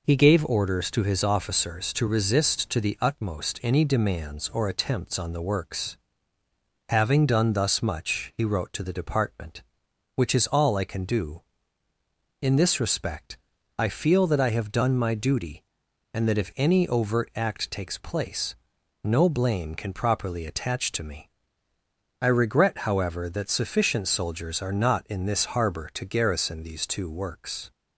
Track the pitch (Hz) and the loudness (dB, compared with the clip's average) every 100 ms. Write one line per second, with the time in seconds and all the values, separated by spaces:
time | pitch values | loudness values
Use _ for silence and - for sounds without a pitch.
0 | - 139 143 165 147 110 95 92 - - | 2 6 8 8 4 2 2 0 0 0
1 | 98 95 104 101 - - 87 85 - - | 0 0 2 0 0 -4 -4 -6 -8 -2
2 | 113 110 98 127 156 - - 120 101 - | 0 2 2 2 2 -2 -2 0 -2 0
3 | 135 - 98 78 - - 120 139 151 131 | -2 -2 -8 -6 -8 -4 2 2 4 4
4 | 104 85 76 73 - 113 104 - - 113 | 2 0 -4 -8 -4 -2 -2 -2 -2 -4
5 | 80 - 85 85 85 101 85 - - - | -4 -6 -4 -4 -2 -2 -4 -10 -10 -12
6 | _ _ _ _ _ _ _ _ - 113 | _ _ _ _ _ _ _ _ 0 2
7 | 110 147 147 113 113 101 98 - 113 82 | 4 4 4 4 4 2 0 0 -2 -4
8 | - - - - 110 98 90 - 92 90 | -6 -6 -6 -4 0 0 -2 -6 -6 -6
9 | - 110 104 - 78 - _ _ _ _ | -4 -2 -2 -6 -16 -16 _ _ _ _
10 | _ - 127 127 - 143 147 101 98 95 | _ -2 2 2 2 2 2 2 -2 -4
11 | 92 117 78 78 _ _ _ _ _ _ | -2 -2 -2 -10 _ _ _ _ _ _
12 | _ _ _ _ 135 135 175 - 107 - | _ _ _ _ 2 4 4 2 0 -2
13 | - - _ - _ _ _ - 110 - | -4 -8 _ -20 _ _ _ -2 -2 0
14 | 147 185 180 147 127 113 104 120 127 127 | 4 4 4 2 2 0 0 0 2 2
15 | 117 113 123 135 82 76 _ _ _ _ | 0 0 0 0 -2 -12 _ _ _ _
16 | _ 113 113 104 98 - 147 185 175 120 | _ 0 2 2 0 0 4 4 4 0
17 | 104 113 - - 113 - - - 95 - | 2 -2 -2 -4 -4 -4 -8 -8 -8 -10
18 | - 165 117 - - - _ _ _ _ | -6 -4 -4 -6 -8 -10 _ _ _ _
19 | 107 117 175 131 123 101 82 87 101 90 | 0 4 4 2 0 0 -4 -6 -8 -2
20 | 120 110 95 87 80 - 127 127 - - | 0 0 -2 -6 -8 -6 -4 -4 -4 -6
21 | 78 73 - _ _ _ _ _ _ _ | -8 -12 -18 _ _ _ _ _ _ _
22 | _ _ 127 123 113 131 190 - - 98 | _ _ 2 2 2 4 2 2 -2 0
23 | 90 82 87 98 98 - - 214 208 113 | 0 -4 -4 -4 -4 -4 0 0 2 0
24 | 95 - 85 82 82 82 92 98 120 104 | -2 -2 -2 -4 -6 -6 -2 0 2 0
25 | - 98 95 104 - 120 110 87 - - | -2 -4 -2 -2 -2 0 0 -2 -10 -12
26 | 95 117 113 85 - 82 80 80 - - | -4 0 0 0 -2 -6 -10 -8 -6 -4
27 | 87 80 95 78 - - - _ _ | -4 -4 -6 -8 -12 -12 -14 _ _